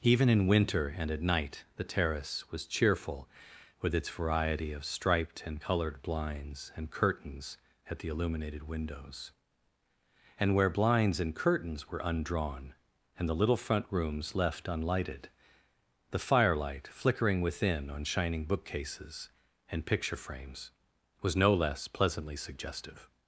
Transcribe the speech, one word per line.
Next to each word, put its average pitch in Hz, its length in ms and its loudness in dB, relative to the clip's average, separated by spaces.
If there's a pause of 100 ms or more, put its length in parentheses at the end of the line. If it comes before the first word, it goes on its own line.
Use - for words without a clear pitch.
Even 120 260 6
in 104 180 6
winter 92 500 4
and 80 140 -2
at 76 100 -2
night 80 420 0 (140)
the 98 60 -4
terrace - 680 -2
was 82 140 -6
cheerful, 85 640 2 (540)
with 85 120 2
its 80 160 0
variety 80 640 0
of 73 140 -8
striped - 600 0
and 76 160 -6
coloured 80 440 -2
blinds 73 760 -6
and 78 120 -6
curtains - 680 -2 (340)
at 82 80 -6
the - 80 -8
illuminated 78 600 -4
windows; 73 640 -8 (1040)
and 98 160 4
where 98 140 6
blinds 107 500 4
and 82 160 -2
curtains 85 560 -2
were 87 100 -6
undrawn 76 760 -4 (440)
and 87 80 -2
the 80 80 0
little 110 220 4
front 107 340 0
rooms 78 460 -2
left 87 320 0
unlighted, 82 580 -2 (840)
the 107 80 -4
firelight 76 680 2
flickering 104 540 0
within 82 500 0
on 73 140 -6
shining 85 400 -2
bookcases - 840 -6 (380)
and 78 160 -4
picture - 320 -2
frames 67 540 -12 (500)
was 87 140 0
no 98 180 8
less 78 360 0
pleasantly 78 480 -2
suggestive. - 720 -12 (200)